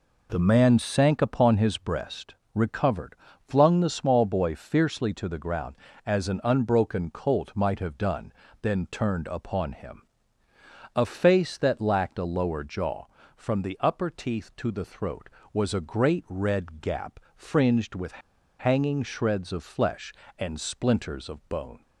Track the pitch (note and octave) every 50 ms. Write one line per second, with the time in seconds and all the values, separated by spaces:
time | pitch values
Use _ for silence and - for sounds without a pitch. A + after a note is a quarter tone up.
0 | _ _ _ _ _ - - F2+ F2 F#2+ A2 A#2+ B2 B2+ A#2+ A2+ - - - -
1 | C#3 D3 D3+ - C#3+ A#2+ - - B2+ A#2 A2+ G2+ A2+ A2 F#2+ - _ - E2+ C2+
2 | A1+ - - - - - - _ _ _ _ G2+ A2+ A2 - - - C3+ A2 E2
3 | C#2 - - _ - - - _ _ _ - C3+ D3 E3 F3 F3 F3 D#3+ - -
4 | - C#3 B2+ A#2+ A#2 G2+ G#2 F#2+ F2+ E2+ D#2+ - - - - D3+ D#3+ D3+ - -
5 | B2+ G#2+ G2 - - F2+ E2+ D#2 D2 E2+ E2+ D#2+ C2+ A#1+ - _ - - - -
6 | _ A2+ G#2 G2+ F2+ F#2+ F#2+ F#2+ - A#2+ B2+ C3+ A#2+ A2 A#2+ A#2 A2 - - F#2+
7 | F2 D#2+ - - - C#3 C3+ G2 - - - G2+ G2+ G2+ G2 - F#2+ E2+ D2+ -
8 | G2+ G2 E2 - - - _ _ - - - _ - G#2+ G2+ F#2+ F2 - - -
9 | A2+ G#2+ F#2+ F2 D#2 - F2+ F2 - - - F#2+ E2+ D2 - - - - - -
10 | _ _ _ _ _ _ _ _ _ _ _ _ - - - - - - _ B2
11 | A#2+ - - - - F3 F#3 F#3 E3+ - - - - C3 A#2+ - A2 G#2 G2+ F#2+
12 | F#2 - _ - F2+ E2+ E2+ F2+ F2+ F2 D#2+ D2+ D2 D2+ - G2+ F2+ D#2 A1 G1+
13 | - _ _ _ - - _ _ - - A2 G2 F#2 F#2+ F#2+ - - D3+ - -
14 | C#3 B2 - - - B2+ A#2 A2 - - _ - - A#2 G2 G2 F2 - - -
15 | G#2+ F2 D2 - - - _ - - - - G#2+ G#2 F#2 - G2 D#2+ - - G#2+
16 | B2 D3 E3+ F3 - - F#2 F#2 G2 G2+ G2+ G2 F2+ E2+ D#2+ D2+ - G2 E2 -
17 | - G#2 _ - _ _ _ _ - - - D#3 C3+ B2 A#2+ A#2 G#2+ - - F#2+
18 | F2+ E2 - - - _ _ _ _ _ _ _ - B2+ C3 C3+ C#3+ C#3+ C#3+ C#3+
19 | - - - - A#2+ A2 G#2 G2+ F2+ - F#2+ F2 - - - - A#2+ E2+ - -
20 | - - - - - - _ - A#2 - D#2+ - - - - _ - B2 A#2 -
21 | - - D2+ C2+ C2 - D#2 - _ _ - D#2+ C2+ B1+ A#1+ - _ _ _ _